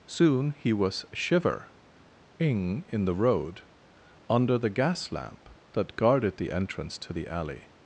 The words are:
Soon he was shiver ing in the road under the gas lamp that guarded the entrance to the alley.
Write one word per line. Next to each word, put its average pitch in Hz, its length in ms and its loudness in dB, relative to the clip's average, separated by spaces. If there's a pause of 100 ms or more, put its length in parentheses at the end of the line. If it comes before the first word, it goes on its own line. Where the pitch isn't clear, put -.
Soon 147 460 4
he 123 220 0
was 98 400 0
shiver - 560 0 (720)
ing 113 480 0
in 104 180 -2
the 92 80 2
road 90 480 0 (680)
under 120 280 4
the 117 120 0
gas 131 420 -2
lamp 64 360 -10 (260)
that 101 220 -4
guarded 113 420 2
the 90 140 -4
entrance 82 460 -4
to - 160 -12
the 82 140 -6
alley. 78 440 -8 (140)